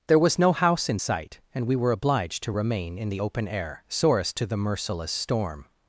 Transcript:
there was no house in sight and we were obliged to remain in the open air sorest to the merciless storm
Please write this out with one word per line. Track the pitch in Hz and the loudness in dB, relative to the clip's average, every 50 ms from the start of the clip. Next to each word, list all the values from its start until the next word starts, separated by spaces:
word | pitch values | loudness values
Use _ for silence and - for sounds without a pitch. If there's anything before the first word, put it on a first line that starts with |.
| _ | _
there | - 156 156 | 6 6 6
was | 165 175 - - | 6 4 4 4
no | 175 180 | 4 4
house | 175 - 180 170 170 - - - | 4 4 2 2 2 2 0 -2
in | 120 | -2
sight | 98 - - 104 85 80 - - - _ _ _ | -2 -2 -2 -4 -4 -4 -10 -18 -20 _ _ _
and | 135 120 | -4 -2
we | 113 135 | 0 0
were | 127 120 123 | 2 2 2
obliged | 117 101 - 143 143 120 90 82 - - - | 0 2 2 0 2 2 0 -4 -6 -8 -6
to | 123 | -4
remain | 98 104 107 113 117 98 87 85 87 92 | -2 -2 0 0 -2 -2 -4 -6 -6 -6
in | 113 104 | -4 -4
the | 98 95 | -2 -2
open | 104 104 - 120 110 | -4 -4 -2 -4 -4
air | 92 104 98 85 78 69 - _ | -4 -4 -6 -6 -6 -10 -14 _
sorest | _ - - - 160 127 101 90 - - | _ -4 2 2 4 4 4 0 -2 -4
to | - 123 | -4 -4
the | 95 113 | -2 -2
merciless | 101 101 104 101 - - - 98 85 82 - - | -2 0 -2 -2 -4 -4 -6 -6 -6 -6 -6 -6
storm | - - - 127 110 104 85 76 73 71 _ _ _ _ | -6 -2 -2 -2 -2 -2 -4 -6 -10 -16 _ _ _ _